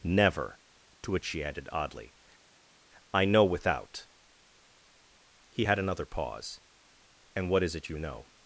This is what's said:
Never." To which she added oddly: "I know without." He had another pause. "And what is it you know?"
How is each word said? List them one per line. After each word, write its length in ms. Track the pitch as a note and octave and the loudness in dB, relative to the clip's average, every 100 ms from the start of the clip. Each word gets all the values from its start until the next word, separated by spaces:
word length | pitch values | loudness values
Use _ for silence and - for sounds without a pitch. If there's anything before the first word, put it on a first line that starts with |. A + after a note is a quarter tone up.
Never." 540 | E2+ F#2+ G2 D#2+ A1+ - _ _ _ _ | 2 4 4 2 -8 -10 _ _ _ _
To 80 | - | -4
which 140 | F#2 | -4
she 180 | - E2 | -4 -6
added 260 | D2 C#2+ C#2 | -6 -8 -8
oddly: 440 | D#2+ C#2+ A#1+ A1 _ - - - _ _ _ _ - _ | -6 -6 -10 -18 _ -20 -20 -20 _ _ _ _ -20 _
"I 120 | G2 | 2
know 180 | G2 G#2+ | 6 6
without." 640 | G2 F2 F#2+ C2+ G1+ - - _ _ _ _ - _ _ _ _ _ _ _ _ - | 6 4 0 -2 -6 -18 -18 _ _ _ _ -20 _ _ _ _ _ _ _ _ -12
He 140 | - | -2
had 160 | G#2 G2+ | 0 2
another 260 | F#2+ F#2 | 0 -4
pause. 560 | D2 - C2 G#1+ - - _ _ _ _ _ _ - | -6 -6 -6 -8 -12 -14 _ _ _ _ _ _ -10
"And 160 | G2 F#2 | -6 2
what 140 | F#2+ | 2
is 100 | F2+ | 2
it 140 | D#2+ - | -4 -10
you 100 | D#2 | -8
know?" 300 | D#2 A#1+ - _ | -8 -10 -16 _